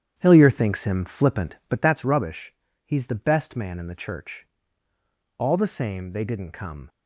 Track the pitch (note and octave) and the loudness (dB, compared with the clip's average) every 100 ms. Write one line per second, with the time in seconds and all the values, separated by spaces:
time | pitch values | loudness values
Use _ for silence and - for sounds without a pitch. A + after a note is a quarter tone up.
0 | _ _ F3+ E3+ C#3+ - A2 G2 G#2 F#2 | _ _ 8 10 8 6 -2 0 -2 -2
1 | F2+ - C#3 A2+ D#2+ - _ B2+ D#3 D#3 | -4 0 0 0 -8 -10 _ 0 0 0
2 | B2+ C#3+ E2+ - - _ _ _ _ D3 | -2 -2 -2 -10 -18 _ _ _ _ -6
3 | B2 A2+ - D3+ - B2 F#2+ F2 E2+ F2 | -4 -4 0 -2 -2 -8 -8 -8 -10 -10
4 | - E2 - - _ _ _ _ _ _ | -10 -10 -12 -20 _ _ _ _ _ _
5 | _ _ _ - B2 F3+ G#3 - A#2 F#2+ | _ _ _ -6 -2 0 0 -4 -6 -6
6 | F#2 G2+ G#2+ A2 F2 - F2+ D2 C#2 _ | -8 -6 -6 -6 -10 -12 -12 -12 -18 _